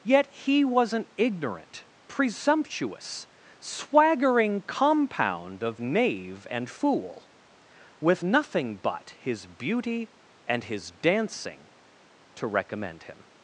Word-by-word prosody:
Yet 275 +6 +6
he 280 +1 +3
was 245 -3 +3
an 225 -2 -2
ignorant 215 -4 -3 0.2
presumptuous, 285 +4 -1 0.4
swaggering 265 -9 +4
compound 245 - +1
of 115 0 -4
knave 100 - -1
and 125 0 -4
fool, 290 -1 -2 0.7
with 175 +2 +3
nothing 180 - +1
but - - -5
his 115 -7 -5
beauty 230 - -4 0.4
and 120 0 -1
his 100 -6 -7
dancing 190 - -1 0.6
to - - -6
recommend 100 -6 -4
him. - - -18
205 Hz, 105 wpm, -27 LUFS, -, 0.7 s, Yet